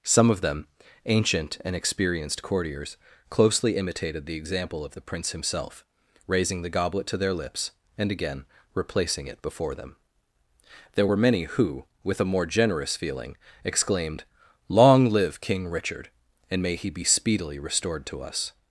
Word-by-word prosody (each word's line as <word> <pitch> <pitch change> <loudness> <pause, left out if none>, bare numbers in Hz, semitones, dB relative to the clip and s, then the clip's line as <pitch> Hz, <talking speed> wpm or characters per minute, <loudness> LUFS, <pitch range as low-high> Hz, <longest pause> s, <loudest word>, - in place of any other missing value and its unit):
Some 115 0 +7
of 100 -4 -2
them, 75 +1 -3 0.4
ancient 110 -9 +2
and 95 -1 -4
experienced 85 -4 -1
courtiers, 80 -7 -4 0.3
closely 110 0 +4
imitated 80 -5 -4
the 80 - -7
example 90 +3 -5
of - - -12
the - - -14
Prince - - -5
himself, - - -5 0.4
raising 95 0 +1
the 85 - -6
goblet 90 +3 -1
to - - -2
their 95 0 0
lips, 85 - -4 0.3
and 105 -1 -1
again 70 -8 -5 0.3
replacing - - -1
it - - -13
before - - -5
them. - - -15 1.0
There 100 - +4
were 100 0 +3
many 115 -5 +4
who, 75 - -1 0.2
with - - -2
a 100 - +3
more 95 -2 0
generous 110 +5 +2
feeling, 65 -1 -7 0.3
exclaimed, 80 -6 0 0.4
"Long 130 +5 +9
live 105 -2 +1
King 95 -2 -3
Richard! 85 - -6 0.4
and 95 - 0
may 90 -1 -1
he 100 +3 -6
be 90 -2 -9
speedily 90 -12 +3
restored 70 - -2
to - - -9
us!" - - -4
95 Hz, 155 wpm, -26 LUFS, 80-105 Hz, 1.0 s, Long